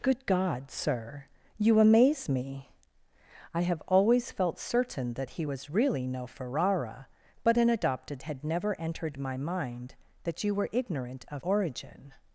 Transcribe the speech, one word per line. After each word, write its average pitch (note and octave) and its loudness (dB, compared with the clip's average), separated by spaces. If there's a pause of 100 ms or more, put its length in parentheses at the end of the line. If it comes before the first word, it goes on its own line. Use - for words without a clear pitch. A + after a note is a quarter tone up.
"Good C4 2
God, E3+ 0
sir, B2+ -4 (340)
you G#3+ 6
amaze A3+ 6
me! C3+ -4 (800)
I E3+ 0
have F3 0
always A3 4
felt F3+ 0
certain D3 -2
that C3 -6
he D#3+ -4
was C#3+ -6
really D#3 0
no B2+ -4
Ferrara, C3 -2 (340)
but A#3 4
an A#3 4
adopted D3 -2
had C#3+ -8
never F3 -2
entered D#3+ -4
my C3 -4
mind C3+ -6 (300)
that E3+ -4
you G#3 2
were G3 -2
ignorant C3 -4
of C#3 -8
origin." C#3 -2 (220)